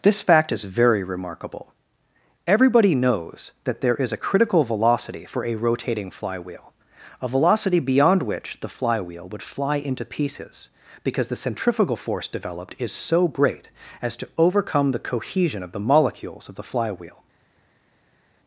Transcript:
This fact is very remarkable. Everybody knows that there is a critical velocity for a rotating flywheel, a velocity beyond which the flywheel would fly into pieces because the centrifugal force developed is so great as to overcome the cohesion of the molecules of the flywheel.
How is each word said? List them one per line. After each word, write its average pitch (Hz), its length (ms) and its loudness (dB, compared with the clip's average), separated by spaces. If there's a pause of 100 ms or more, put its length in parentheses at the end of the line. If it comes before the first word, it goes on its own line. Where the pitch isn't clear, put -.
This 202 180 4
fact 156 300 4
is 113 120 -4
very 104 420 2
remarkable. 90 680 -8 (760)
Everybody 208 480 6
knows 117 560 -2 (140)
that 120 160 -4
there 123 140 2
is 120 180 -2
a - 100 -8
critical 190 420 2
velocity 110 640 0
for 117 220 -6
a 117 100 -2
rotating 113 540 -2
flywheel, 92 640 -10 (480)
a 127 80 -4
velocity 175 500 2
beyond 143 420 4
which 101 380 -6
the 107 80 -6
flywheel 95 600 -4
would 107 140 -10
fly 143 360 -4
into 139 260 -4
pieces - 640 -8 (340)
because 131 260 -2
the 123 80 -4
centrifugal 135 600 0
force 101 320 -4
developed 90 500 -8
is 120 140 -4
so 175 340 2
great 139 440 0 (320)
as 120 160 -4
to - 180 -10
overcome 165 560 2
the 123 140 -4
cohesion 123 560 -2
of 90 100 -12
the 101 80 -6
molecules 107 680 0
of 95 60 -16
the 101 80 -12
flywheel. 98 580 -6 (1200)